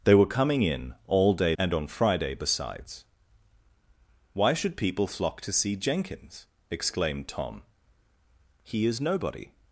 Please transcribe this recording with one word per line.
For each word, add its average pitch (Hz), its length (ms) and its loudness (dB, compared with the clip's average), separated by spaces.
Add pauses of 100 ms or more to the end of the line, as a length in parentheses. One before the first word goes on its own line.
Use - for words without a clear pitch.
They 101 120 10
were 101 220 6
coming 135 260 0
in 64 320 -4 (100)
all 98 280 4
day; 85 240 2
and 90 160 0
on 76 140 -2
Friday 82 480 0
besides." - 680 -8 (1300)
"Why 107 220 2
should 165 220 -4
people 101 320 0
flock - 320 -4
to - 120 -8
see 104 220 -2
Jenkins?" - 720 -6 (240)
exclaimed 78 560 -4
Tom. 57 380 -8 (960)
"He 110 240 -2
is 117 140 -2
nobody." 95 500 -4 (220)